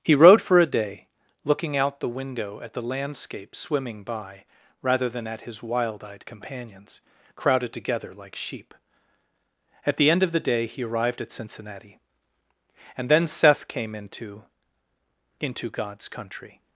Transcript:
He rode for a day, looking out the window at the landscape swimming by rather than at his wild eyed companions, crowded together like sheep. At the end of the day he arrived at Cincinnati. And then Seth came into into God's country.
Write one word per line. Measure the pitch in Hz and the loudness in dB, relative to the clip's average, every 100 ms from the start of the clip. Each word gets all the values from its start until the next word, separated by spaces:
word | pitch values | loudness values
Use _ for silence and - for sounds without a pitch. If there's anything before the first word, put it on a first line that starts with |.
He | - | 4
rode | 143 165 214 | 10 12 10
for | - 180 | 8 4
a | |
day, | 160 123 104 98 _ _ _ _ | 6 0 -2 -8 _ _ _ _
looking | 143 147 156 143 | -2 -2 0 0
out | 139 - | -2 -2
the | 127 | -6
window | 123 135 123 101 104 | -6 -8 -6 -8 -8
at | 117 | -10
the | 127 | -8
landscape | 117 131 143 143 - 104 98 | -6 -6 -6 -6 -8 -10 -10
swimming | - - 147 131 107 | -10 -4 -4 -4 -10
by | 101 113 98 98 _ _ _ _ | -8 -8 -8 -16 _ _ _ _
rather | 131 127 127 | -2 0 0
than | 120 113 | -4 -8
at | 113 | -10
his | - 110 | -10 -12
wild | 113 123 117 104 | -4 -2 -2 -6
eyed | 104 101 | -14 -16
companions, | - 107 - 131 120 98 101 - _ _ _ | -16 -16 -12 -12 -12 -16 -18 -18 _ _ _
crowded | - 143 131 120 | -2 2 2 0
together | 117 107 117 95 | -6 -4 -4 -6
like | 95 98 | -14 -14
sheep. | - - 123 - - _ _ _ _ _ _ _ _ _ _ | -8 -8 -10 -16 -20 _ _ _ _ _ _ _ _ _ _
At | - 143 | -4 4
the | 147 | 4
end | 175 | 4
of | 180 | 2
the | 160 | 0
day | - 117 | 0 0
he | 117 - | -2 -6
arrived | 117 113 120 120 | -4 0 -2 -2
at | 113 | -6
Cincinnati. | - 110 - 104 98 101 - _ _ _ _ _ _ _ _ - - | -6 -8 -10 -12 -16 -18 -20 _ _ _ _ _ _ _ _ -16 -10
And | 123 | 4
then | 156 170 | 4 4
Seth | - 156 147 - | 6 6 6 -2
came | 139 110 | -8 -8
into | 107 104 - 107 101 - _ _ _ _ _ _ _ _ _ | -10 -12 -12 -12 -14 -20 _ _ _ _ _ _ _ _ _
into | 139 127 117 | -6 -6 -8
God's | 113 104 101 - | -6 -8 -8 -10
country. | - 98 - 107 - _ | -10 -12 -14 -16 -20 _